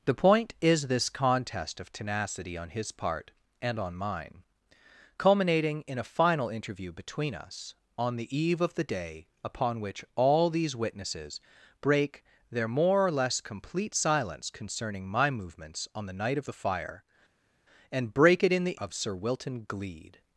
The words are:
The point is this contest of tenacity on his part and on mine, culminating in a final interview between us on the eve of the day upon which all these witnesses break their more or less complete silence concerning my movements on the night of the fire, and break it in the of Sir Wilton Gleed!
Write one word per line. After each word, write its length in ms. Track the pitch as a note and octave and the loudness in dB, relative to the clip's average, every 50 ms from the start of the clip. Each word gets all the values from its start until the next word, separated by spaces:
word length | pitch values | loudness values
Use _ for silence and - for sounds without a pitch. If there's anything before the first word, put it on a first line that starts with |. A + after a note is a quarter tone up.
| _ | _
The 100 | - B2+ | 0 0
point 400 | - - F#3 G#3 A3+ A#3 - - - | 6 6 6 6 6 4 -4 -8 2
is 260 | - E3 E3 D#3 C#3+ | 4 4 4 4 2
this 220 | B2 B2+ B2 - - | 0 0 0 0 -2
contest 680 | - - C3+ B2+ B2+ B2+ A#2+ - - F#2+ D#2+ - - - | -2 0 2 4 4 2 0 -4 -6 -6 -6 -6 -10 -12
of 120 | A2 - | -14 -14
tenacity 640 | - - A2 G#2 G#2 G#2 G#2 G2 - - F2 F2+ E2+ | -10 -8 -6 -4 -2 -2 -2 -4 -6 -8 -8 -8 -8
on 140 | E2 E2+ D#2+ | -8 -8 -8
his 200 | - A2 G#2+ - | -6 -6 -6 -6
part 420 | - - G#2+ F2+ D#2+ D2+ - - _ _ _ _ _ _ | -8 -4 -4 -4 -2 -4 -8 -14 _ _ _ _ _ _
and 160 | - B2 A#2+ | -6 -4 -4
on 180 | A2+ G2 F2+ F2 | -2 -4 -6 -6
mine, 460 | F2+ G2 G#2 F#2+ E2+ D2 - - F#2 - _ _ _ _ _ _ _ _ - - - - _ _ - | -6 -4 -4 -4 -6 -8 -12 -16 -20 -20 _ _ _ _ _ _ _ _ -20 -20 -20 -20 _ _ 4
culminating 640 | - F#3+ G3+ G3+ F#3+ F3 E3 D#3+ D#3 D#3 D3+ D3+ D3 | 6 6 6 6 4 4 4 2 2 0 -2 -4 -6
in 160 | - C3 B2 | -6 -6 -6
a 40 | A2+ | -6
final 460 | - - - E3 F3 E3+ D3+ B2 F#2+ | -4 2 4 4 4 4 2 0 -2
interview 420 | A2 A2+ - - G#2 F2+ F#2 F2 | -4 -6 -6 -8 -8 -8 -8 -10
between 440 | E2 - - - - - D3+ D3 G#2 | -10 -10 -14 -10 -6 -4 -4 -4 -4
us 400 | D#2 D2 - - - - - - _ _ _ _ - | -8 -12 -14 -14 -14 -14 -14 -16 _ _ _ _ -4
on 160 | A#2+ B2 A#2+ | -2 -2 -2
the 200 | A#2 A#2 - C3+ | -4 -6 -4 -2
eve 260 | C#3+ D#3+ E3+ F3 D#3+ | 0 2 2 2 2
of 120 | F3 E3+ - | 0 -2 0
the 100 | - D#3 | -4 -4
day 440 | - G#2+ F#2 F2 E2 D#2+ D#2+ D#2+ _ _ _ - | -2 -4 -4 -4 -8 -10 -14 -18 _ _ _ -12
upon 360 | A#2 - - C3 A#2+ A#2 A2+ | -10 -4 -2 0 0 0 -2
which 240 | G#2 G2 - - - _ _ | -6 -6 -8 -10 -16 _ _
all 340 | - B2+ C#3 D3 D#3+ E3+ E3+ | 4 4 6 6 6 4 2
these 260 | D#3+ E3 E3 D3+ B2+ | 2 0 -2 -2 -2
witnesses 640 | A#2 A2+ G2+ - G2 F#2 - - E2 D2+ D2+ - - _ _ - - - - _ _ | -2 -2 -4 -4 -6 -8 -8 -8 -8 -10 -12 -14 -16 _ _ -20 -20 -20 -20 _ _
break 420 | - C#3 D3 C#3+ D3 D3 - - _ _ _ _ _ _ | 2 4 4 4 2 0 -4 -16 _ _ _ _ _ _
their 180 | A2+ A#2+ A#2 | -4 -2 -2
more 380 | A2+ A#2 C#3+ E3 F#3 G3 G3 F#3+ | 0 2 2 4 4 4 4 4
or 60 | F#3 | 2
less 300 | D#3 C#3 B2+ B2+ - - | 2 2 0 0 0 -4
complete 520 | _ - G#2+ G2 - - - F3 G#3 G#3 - | _ -8 -12 -12 -12 -6 -4 -4 -4 -2 -2
silence 560 | - - D#3+ D3+ D3+ B2 F#2 D2+ B1+ - - | 0 2 2 2 2 0 -2 -6 -8 -12 -12
concerning 580 | - - A2 G2+ - - A#2 G#2+ G2+ F#2+ F#2+ | -12 -10 -10 -10 -8 -6 -6 -6 -6 -6 -8
my 220 | F#2+ G2 A#2 C#3 C#3+ | -2 0 2 2 2
movements 580 | C3+ A2+ F#2+ E2+ - - D#2+ D#2 E2+ - - - _ | 0 -4 -8 -10 -12 -14 -16 -12 -10 -10 -10 -8 _
on 140 | A2 G#2 | -8 -8
the 100 | F#2+ F#2 | -8 -6
night 220 | F#2+ G#2+ A#2+ C#3 D3 | -4 -2 -2 -2 -2
of 80 | C3+ | -4
the 80 | - A#2+ | -6 -12
fire, 500 | - - G2+ F#2 F2 D2+ - F2 F2+ _ _ _ _ _ _ _ _ _ _ _ _ _ _ - - _ _ | -4 -2 -2 -2 -2 -4 -8 -10 -14 _ _ _ _ _ _ _ _ _ _ _ _ _ _ -20 -20 _ _
and 220 | - C3 B2 A2 G2 | -4 -2 -2 0 6
break 280 | C3+ D3+ E3+ F3+ F3 | 8 8 8 8 8
it 120 | - F3+ F3+ | 6 4 4
in 100 | F3+ F3 | 2 0
the 180 | F3+ - - | -2 -2 -4
of 140 | G2+ - - | -8 -8 -6
Sir 220 | - - A2+ G2 | -6 -6 -6 -6
Wilton 480 | F2+ F#2 A#2 C3 - - C#3 B2+ A#2+ G#2+ | -2 -2 -2 -2 -2 -4 -8 -8 -8 -8
Gleed! 560 | - - G2 G2+ F#2+ E2 D#2 E2+ - - - _ _ _ | -8 -6 -6 -6 -6 -8 -10 -16 -20 -20 -20 _ _ _